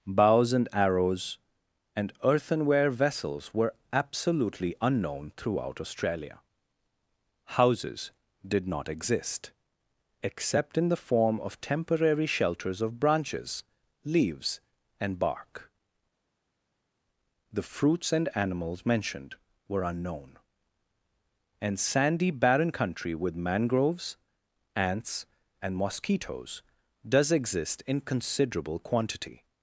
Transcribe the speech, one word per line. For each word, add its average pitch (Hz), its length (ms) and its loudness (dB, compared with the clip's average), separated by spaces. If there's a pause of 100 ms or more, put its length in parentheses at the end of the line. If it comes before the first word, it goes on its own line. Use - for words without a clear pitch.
Bows 107 460 6
and 123 220 2
arrows 92 640 2 (580)
and 104 160 -2 (120)
earthenware 143 680 4
vessels 117 640 -2
were 113 220 2 (180)
absolutely 123 880 0
unknown 80 540 0
throughout 67 460 -4
Australia; - 580 -6 (1200)
houses 123 520 2 (360)
did 95 180 0
not 80 220 -2
exist, - 640 -4 (720)
except - 540 -2
in 170 100 2
the 170 160 0
form 113 380 2
of - 180 -10
temporary 156 680 0
shelters 92 540 -2
of 113 160 -2
branches, 147 680 -2 (400)
leaves, 110 560 0 (400)
and 98 180 -2
bark; - 500 -4 (1800)
the 104 120 -2
fruits - 480 0
and 160 240 2
animals 90 500 -2
mentioned 104 480 -2 (320)
were 98 160 -2
unknown; 85 560 -6 (1200)
and 101 200 -2
sandy 156 500 0
barren 135 400 2
country 87 460 -4
with 85 180 -4
mangroves, 120 840 0 (600)
ants, 92 500 -2 (340)
and 95 160 -4
mosquitoes 92 840 -4 (400)
does 139 300 4
exist 107 560 -2
in 139 120 -2
considerable 110 800 -2
quantity. - 680 -4 (200)